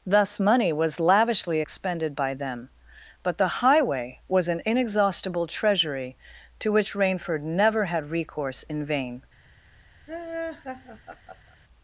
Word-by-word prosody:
Thus 205 +1 +3
money 205 -3 +3
was 160 +2 -1
lavishly 185 -2 +3
expended 160 -1 -2
by 135 -2 -2
them; 130 -2 -8 0.6
but 180 -2 -1
the 190 -2 +2
highway 245 - +2
was 185 -2 +3
an 170 -1 -2
inexhaustible 205 -7 +1
treasury 155 -10 0 0.4
to 215 - -1
which 210 -1 +2
Rainford 185 -5 -1
never 205 +8 +2
had 165 -4 -3
recourse 150 -5 -3
in 150 -1 -6
vain. 135 -4 -5
170 Hz, 110 wpm, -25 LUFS, 150-205 Hz, 0.6 s, Thus